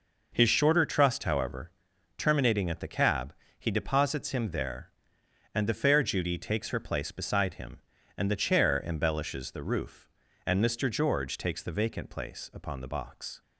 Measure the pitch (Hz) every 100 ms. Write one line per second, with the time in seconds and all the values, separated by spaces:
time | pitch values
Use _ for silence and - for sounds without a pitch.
0 | _ _ _ - 117 - 151 165 151 -
1 | 139 - - 73 64 65 73 _ _ _
2 | _ - 151 151 127 104 90 80 - -
3 | 135 71 67 - _ _ - 98 - 139
4 | 143 147 - 127 110 78 65 62 - _
5 | _ _ _ _ _ - 104 107 139 147
6 | 120 98 85 87 - 107 - 117 - 76
7 | 71 - - 101 95 - 58 65 _ _
8 | _ - 98 104 - 185 90 69 - 80
9 | 82 78 73 69 65 78 76 113 - -
10 | _ _ _ _ - 92 117 - 131 107
11 | 151 78 67 - 90 80 - 85 113 -
12 | 73 - 58 - - - - 67 65 73
13 | 62 - - - _